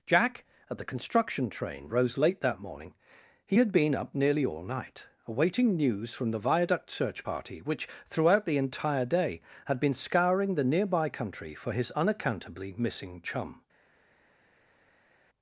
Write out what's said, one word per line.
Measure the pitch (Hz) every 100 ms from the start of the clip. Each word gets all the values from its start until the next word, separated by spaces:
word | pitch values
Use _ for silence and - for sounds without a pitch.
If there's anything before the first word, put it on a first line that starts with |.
Jack, | - 170 240 - _ _ _
at | 120
the |
construction | - 127 - 233 226 - 123
train, | - 98 69 73
rose | 117 127 127
late | 156 190
that | 131 104
morning. | 98 73 80 _ _ - - _
He | _ 202
had | 240
been | 180 151
up | 113 -
nearly | 139 139 147
all | 120 78
night, | 92 127 - - - _ -
awaiting | 113 170 208 247 175
news | 139 101 117
from | - 113
the | 110
viaduct | 113 165 175 180 -
search | - 123 -
party, | - 76 - 85
which | 110 156 - - -
throughout | - 160 208 190
the | 143
entire | 135 - 156 143 123
day | 175 160 85 - - -
had | 131
been | 143
scouring | 135 - 175 180 190 196 170
the |
nearby | 127 160 202 175 156
country | - 107 - 80
for | 76 -
his | 104 123
unaccountably | 147 180 214 143 104 - 87 98 92
missing | 117 - 95 90
chum. | - 135 82 82 _ _ _ _ _ _ _ _ _ _ _ _ _ _ _ _ _ _